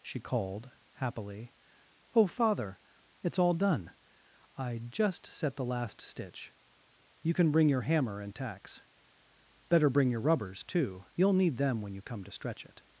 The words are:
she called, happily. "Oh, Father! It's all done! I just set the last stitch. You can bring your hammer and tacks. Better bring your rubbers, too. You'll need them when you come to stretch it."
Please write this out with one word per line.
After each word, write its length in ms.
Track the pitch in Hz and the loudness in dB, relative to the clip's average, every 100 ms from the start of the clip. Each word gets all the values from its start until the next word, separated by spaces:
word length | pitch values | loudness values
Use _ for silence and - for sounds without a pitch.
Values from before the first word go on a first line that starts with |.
she 180 | - 120 | -8 -10
called, 520 | - 120 95 98 127 _ _ | -2 -2 0 -6 -10 _ _
happily. 600 | - 127 117 101 101 120 _ _ _ _ _ _ | -6 -6 -4 -8 -10 -12 _ _ _ _ _ _
"Oh, 100 | 233 | 4
Father! 540 | 196 - 226 175 101 95 _ _ _ _ | 4 2 0 0 -4 -8 _ _ _ _
It's 160 | 175 - | -4 2
all 140 | 175 | 2
done! 380 | 170 202 127 87 - _ _ _ _ _ - | 4 2 0 -2 -16 _ _ _ _ _ -8
I 240 | 127 117 120 | -6 -4 -6
just 380 | - 214 175 - | 0 0 -2 -12
set 300 | - 147 - | -4 -4 -2
the 80 | |
last 360 | 123 123 117 - | -2 -2 -4 -6
stitch. 520 | - - 95 - - _ _ _ _ _ _ _ | -12 -10 -10 -12 -18 _ _ _ _ _ _ _
You 100 | 160 | -2
can 180 | 175 165 | 4 4
bring 180 | 151 151 | 6 4
your 120 | 135 | 4
hammer 380 | 110 160 123 101 | 2 2 0 -4
and 140 | 101 | -8
tacks. 480 | - 127 98 - - _ _ _ _ _ _ _ _ _ | -8 -8 -8 -14 -16 _ _ _ _ _ _ _ _ _
Better 200 | 170 147 | 4 4
bring 200 | 135 127 | 4 2
your 120 | 117 | 2
rubbers, 420 | 127 156 95 95 | 2 2 0 -8
too. 420 | - 180 117 92 - | -4 0 0 -4 -10
You'll 180 | - 190 | 2 4
need 240 | 190 185 123 | 4 2 2
them 240 | 139 113 | 0 0
when 120 | 104 | -4
you 80 | 98 | -8
come 220 | - 113 | -8 -8
to 80 | 95 | -8
stretch 340 | - 127 110 | -8 -8 -8
it." 160 | - - _ _ | -14 -20 _ _